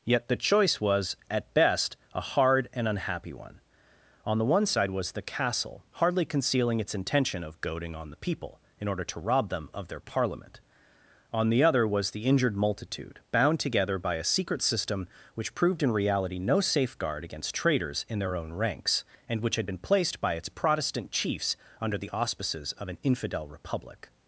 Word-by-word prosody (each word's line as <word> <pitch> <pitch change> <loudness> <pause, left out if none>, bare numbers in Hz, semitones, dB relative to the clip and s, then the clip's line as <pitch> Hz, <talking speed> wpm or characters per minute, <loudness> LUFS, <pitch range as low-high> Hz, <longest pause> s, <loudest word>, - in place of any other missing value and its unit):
Yet 120 +1 +2
the 125 - +3
choice 200 - +4
was 100 -2 +2
at - - -3
best - - +4 0.2
a - - -3
hard 130 -1 +3
and 120 -3 -1
unhappy 100 -3 -3
one. - - -16 0.6
On 110 - +1
the 110 - +2
one 195 - +4
side 145 - +2
was 95 -1 -3
the - - -6
Castle, - - -2
hardly 175 0 +2
concealing 130 -6 +2
its 110 0 -4
intention 100 -2 0
of 80 0 -12
goading 85 0 -5
on 80 -1 -10
the 75 - -15
people, - - -6 0.2
in 105 - -5
order 95 -2 -2
to - - -7
rob - - +1
them - - -5
of - - -9
their - - -8
Parliament; - - -3 0.7
on 110 -1 +2
the 120 +5 +5
other 130 -9 +6
was 100 -1 0
the 105 +3 -7
injured 130 -5 +4
multitude, 105 0 -3
bound 150 +2 +4
together 100 -8 +1
by 85 0 -1
a 80 - -4
secret 185 -2 +1
system 100 -5 +1 0.3
which 110 - -5
proved 175 -2 +2
in 130 - +4
reality 100 -3 0
no 100 - +3
safeguard 125 - 0
against 75 -2 -6
traitors 70 +3 +1
in 110 - -4
their 95 -2 -2
own 80 -2 -6
ranks, 105 +1 +1 0.2
and 115 -1 -2
which 115 - +1
had 110 - -2
been 95 -2 -6
placed 180 - +1
by - - +1
its 85 +1 -6
Protestant 155 -3 0
chiefs - - 0 0.2
under - - -1
the - - -8
auspices 75 -3 -2
of 100 - -10
an 90 - -8
infidel 125 - -1
republic. 80 +2 -10
110 Hz, 190 wpm, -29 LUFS, 95-130 Hz, 0.7 s, other